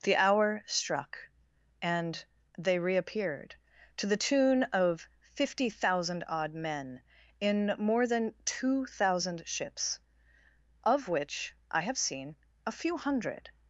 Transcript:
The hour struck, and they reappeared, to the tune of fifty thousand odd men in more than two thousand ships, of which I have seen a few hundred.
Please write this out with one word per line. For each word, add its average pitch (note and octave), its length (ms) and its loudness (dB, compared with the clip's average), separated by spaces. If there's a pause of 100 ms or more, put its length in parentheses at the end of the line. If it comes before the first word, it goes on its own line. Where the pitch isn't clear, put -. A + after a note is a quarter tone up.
The G3 120 4
hour G#3 500 4
struck, - 540 -4 (600)
and E3+ 460 -2 (320)
they F3+ 220 0
reappeared, F3+ 720 -2 (440)
to G#3 100 -2
the G#3 100 2
tune C4 460 4
of F3+ 440 2 (120)
fifty - 500 -2
thousand F3+ 580 0
odd D#3 280 -4
men D3 480 -6 (360)
in G#3 380 2
more A3+ 300 2
than A3+ 260 0 (120)
two C4 400 0
thousand F3+ 600 0
ships, - 540 -6 (840)
of B3+ 240 4
which - 480 -4 (160)
I D#3+ 100 2
have A3 160 -2
seen C#3 400 -6 (300)
a A3+ 60 -2
few E4 260 -4
hundred. B3+ 520 -2 (200)